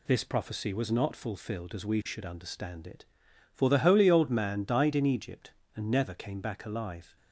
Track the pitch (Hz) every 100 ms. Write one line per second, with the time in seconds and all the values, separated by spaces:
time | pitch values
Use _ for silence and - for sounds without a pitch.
0 | - 127 - 117 - - 110 98 107 117
1 | 147 - 120 98 - 92 87 101 104 110
2 | - - 92 87 87 - 90 85 87 -
3 | - _ _ _ _ - 131 135 151 202
4 | 196 170 147 117 101 101 101 127 151 143
5 | 139 120 - - - _ _ - 107 127
6 | 101 90 - 98 107 95 110 110 107 85
7 | - _ _